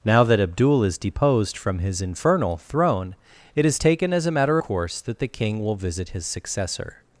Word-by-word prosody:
Now 115 +2 +7
that 115 -2 +4
Abdul 120 +8 +3
is 95 -3 0
deposed 110 -2 +1
from 95 -2 -4
'his 95 +1 -3
infernal 90 - +1
throne,' 95 - -1 0.4
it 150 +1 +4
is 150 - +3
taken 165 +3 +2
as 175 -1 +1
a 170 - +1
matter 150 +2 +3
course 90 - -3
that 115 -3 -9
the 135 - -2
King 110 -1 -4
will 110 0 -1
visit 90 -2 -6
his 85 +1 -8
successor. 85 - -5
110 Hz, 190 wpm, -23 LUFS, 95-145 Hz, 0.4 s, Now